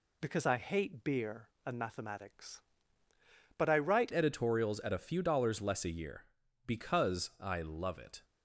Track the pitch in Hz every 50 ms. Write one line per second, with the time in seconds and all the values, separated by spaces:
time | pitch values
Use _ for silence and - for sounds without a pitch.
0 | _ _ _ _ - 139 - 165 135 147 123 120 - - 190 196 196 - - 110
1 | - 151 139 127 113 107 107 113 110 _ _ _ _ 135 123 120 117 113 - -
2 | 113 107 104 101 101 - _ - - - - - _ _ _ _ _ _ _ _
3 | _ _ _ _ _ - - - - _ _ - 160 151 156 151 143 165 202 233
4 | 240 - - 170 160 151 - - 123 117 117 113 113 104 107 104 - 110 98 90
5 | - - 165 180 180 175 156 135 123 113 107 101 101 98 98 - - 90 82 82
6 | 80 71 - - - _ _ _ _ _ _ _ _ - 117 110 - - 180 175
7 | 139 95 92 87 - - - _ - 98 92 87 80 78 78 80 90 92 85 -
8 | 57 52 - - _ _ _ _